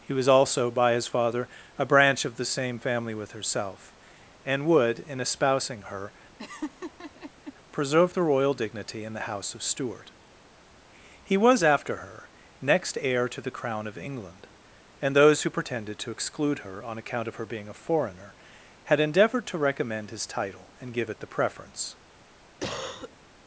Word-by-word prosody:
He - - -7
was 130 -1 0
also 135 -2 +6
by 120 -1 +4
his 120 0 0
father 120 0 0 0.3
a 140 - 0
branch 140 -1 +7
of 115 - -6
the 125 - -4
same 125 -1 -2
family 120 -2 -2
with 105 -1 -9
herself; 105 -4 -4 0.5
and 135 +2 -1
would, 120 -8 +5
in 135 -4 -9
espousing 135 -3 0
her, 100 +1 -10 1.6
preserve 160 +5 +3
the 185 - +1
royal 140 -3 +3
dignity 110 -3 -7
in 110 - -10
the 110 - -6
house 100 -4 -5
of - - -15
Stuart: - - -4 1.1
he 195 - 0
was, 245 +4 +6
after 145 -3 +4
her, - - -16 0.3
next - - +2
heir 125 -1 +1
to 120 - -9
the 130 - -6
crown 110 -5 -6
of 105 - -11
England; 125 -11 -11 0.5
and 135 0 +1
those 150 +1 +9
who 170 - 0
pretended 115 -11 -6
to 115 - -6
exclude 145 +5 -2
her 100 0 -12
on 115 0 -9
account 115 +1 -6
of 115 - -8
her 115 - -8
being 110 -2 -9
a 105 - -13
foreigner, 100 - -3 0.5
had 150 0 +3
endeavored 210 +10 +4
to 180 - -5
recommend 120 - -2
his 110 -4 -5
title, 95 -1 -7
and 125 -3 -12
give 115 -2 -3
it 105 - -8
the - - -12
preference. - - -4
125 Hz, 165 wpm, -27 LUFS, 110-140 Hz, 1.6 s, those